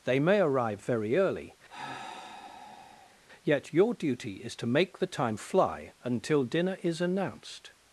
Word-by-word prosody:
They 125 +1 +2
may 190 +8 +5
arrive 125 - +1
very 110 -1 -1
early, 190 -1 0 1.9
yet - - +1
your 235 +3 +5
duty 120 - -5
is 115 - -9
to - - -7
make 180 +11 +2
the 185 - 0
time 120 - -2
fly 80 -2 0
until 125 +4 +1
dinner 175 +9 -1
is 170 -2 -2
announced. 180 0 -4
135 Hz, 135 wpm, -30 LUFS, 115-180 Hz, 1.9 s, may